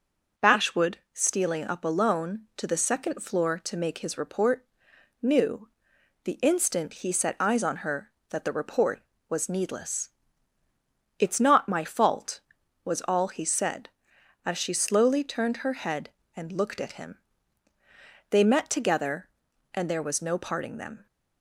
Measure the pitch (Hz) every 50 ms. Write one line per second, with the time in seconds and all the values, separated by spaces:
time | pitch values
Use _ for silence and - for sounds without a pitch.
0 | _ _ _ _ _ _ _ _ - 208 214 208 - - - 180 170 170 - -
1 | _ _ _ - - - - 202 185 170 165 156 151 - 180 - - 165 160 180
2 | 220 233 185 165 165 170 196 220 - _ _ - - - 254 233 - - 247 269
3 | - 339 - - - - - 180 165 165 160 175 _ - - 170 170 160 156 -
4 | - 160 - - 151 _ - - 208 240 254 254 _ _ _ _ _ _ _ -
5 | _ _ _ _ - 247 294 269 160 - - - 208 _ _ _ _ _ _ _
6 | _ _ _ _ _ - - - - 285 359 349 - - - 175 156 - - -
7 | - 185 185 - - 170 - _ 185 202 240 233 190 160 143 160 - 160 143 143
8 | - _ _ _ _ _ - 156 _ - - 156 160 - - - 214 135 101 -
9 | _ _ _ _ _ _ 165 156 - - 180 190 185 - 143 - 156 - - -
10 | - - _ _ _ _ _ _ _ _ _ _ _ _ _ _ _ _ _ _
11 | _ _ _ _ 202 180 - - 233 277 285 - - - 180 165 156 - - -
12 | 226 196 - - - - - - _ _ _ _ _ _ _ _ _ 185 170 -
13 | - - 185 180 185 190 - - 160 - - - 196 165 - - - - _ _
14 | _ _ _ _ _ _ _ _ _ 175 175 - - - 175 - - - 208 208
15 | 233 254 262 285 285 277 - - 226 233 233 233 - 269 254 - - 180 156 147
16 | 151 - _ _ _ _ _ - 170 160 190 175 202 208 - - - - - -
17 | 80 82 - _ _ _ _ _ _ _ _ _ _ _ _ _ _ _ - -
18 | - - - - _ _ - 202 208 214 247 262 - - - 294 233 185 165 151
19 | 147 139 143 170 - _ _ _ _ _ _ _ _ _ - 190 185 165 170 160
20 | 151 147 143 - 165 165 170 180 - - 165 165 - - - - - 76 73 -
21 | - _ _ _ _ _ _ _